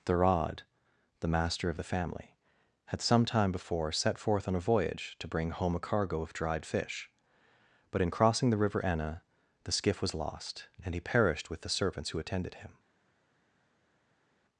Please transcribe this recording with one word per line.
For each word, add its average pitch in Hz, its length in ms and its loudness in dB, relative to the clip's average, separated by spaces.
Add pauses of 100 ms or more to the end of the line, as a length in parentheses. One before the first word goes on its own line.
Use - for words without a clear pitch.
Thorodd, 90 580 4 (560)
the - 80 -2
master 85 420 2
of 80 80 -4
the 82 80 -8
family, 82 520 -4 (520)
had - 140 -4
some 117 240 4
time 104 260 2
before 82 400 -2
set - 260 0
forth 104 300 0
on 92 80 0
a 90 40 2
voyage 98 600 0
to 92 80 -8
bring 82 240 -2
home 87 260 0
a - 40 -2
cargo 87 420 -2
of 80 120 -8
dried 80 300 -2
fish; - 460 -4 (840)
but 92 100 0
in 87 80 4
crossing 113 400 4
the 107 80 4
river 101 260 0
Enna 80 380 -2 (420)
the - 80 -6
skiff - 320 0
was 95 120 -2
lost - 540 -8 (160)
and 87 100 -4
he 85 60 -4
perished 104 500 2
with 80 120 -8
the 87 80 -10
servants - 400 -2
who 85 100 -4
attended 90 360 -4
him. 90 180 -18 (1900)